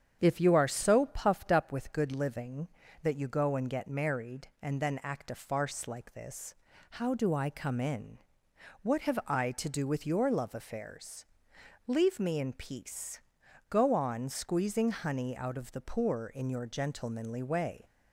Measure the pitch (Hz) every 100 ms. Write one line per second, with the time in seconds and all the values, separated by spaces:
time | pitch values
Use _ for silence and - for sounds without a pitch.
0 | _ _ 170 - 175 170 139 - - 226
1 | 277 - 214 185 - 165 - 135 - -
2 | 147 135 143 120 123 135 170 - - -
3 | 156 143 135 151 147 139 127 127 - 139
4 | 151 131 117 131 - _ 147 139 147 135
5 | 139 139 - 117 - 139 143 - - 117
6 | - - 117 - - - _ - - -
7 | 240 254 208 147 139 - 147 123 135 120
8 | 101 113 _ _ _ _ - - 208 302
9 | - 240 - 135 127 127 151 139 139 147
10 | 147 175 269 196 117 117 - 110 107 -
11 | - - - _ _ - - - - 269
12 | 370 - 180 156 135 - - 127 - -
13 | - - _ _ - - _ 208 269 208
14 | 131 117 131 - - 175 202 226 226 202
15 | 160 135 127 123 127 127 127 135 - -
16 | 233 120 113 135 131 127 120 - 143 -
17 | 117 113 113 120 127 170 143 85 - _
18 | _